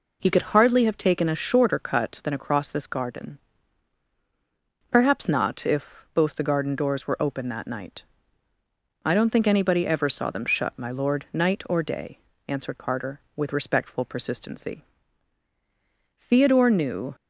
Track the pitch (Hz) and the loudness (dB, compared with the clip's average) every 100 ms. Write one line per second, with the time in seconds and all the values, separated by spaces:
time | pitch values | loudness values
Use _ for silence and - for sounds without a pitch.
0 | _ _ 185 175 - 208 240 247 226 - | _ _ 0 2 4 4 6 4 0 0
1 | - 175 165 160 - 247 240 147 - 127 | 0 2 0 -2 0 2 2 0 -2 -2
2 | 113 - 151 143 - 147 147 147 - 135 | -2 -6 -6 -6 0 0 0 -8 -6 -6
3 | 123 - 147 143 _ _ _ _ _ _ | -6 -8 -14 -16 _ _ _ _ _ _
4 | _ _ _ _ _ _ _ _ _ 240 | _ _ _ _ _ _ _ _ _ 2
5 | 254 285 - 139 101 - - 147 - - | 4 0 0 0 -2 -2 -2 -2 -4 -20
6 | _ - 156 - 147 143 139 139 143 139 | _ 0 0 0 0 0 0 -2 -2 -2
7 | - - 147 135 123 113 - 113 92 - | -4 -2 -2 -4 -6 -8 -8 -10 -10 -14
8 | _ _ _ _ _ _ _ _ _ _ | _ _ _ _ _ _ _ _ _ _
9 | 147 190 226 233 214 202 185 175 175 156 | 0 2 2 2 4 2 2 0 0 0
10 | 143 - - - 117 - - - 120 127 | -2 -2 -4 -4 -4 -2 -4 -6 -8 -4
11 | 139 143 - 156 180 196 - 175 160 - | -2 -4 -4 -2 0 -2 -2 -2 -2 -6
12 | - - _ _ - 139 139 135 - 127 | -8 -16 _ _ -8 -8 -6 -8 -4 -4
13 | 131 143 _ - 143 143 - 135 - - | -4 -10 _ -6 -4 -4 0 0 0 -6
14 | 127 127 - 120 - - - - _ _ | -4 -6 -6 -6 -8 -10 -10 -10 _ _
15 | _ _ _ _ _ _ _ _ _ _ | _ _ _ _ _ _ _ _ _ _
16 | _ _ _ 247 277 262 247 196 139 92 | _ _ _ 4 6 6 6 4 0 -4
17 | 120 - | -6 -10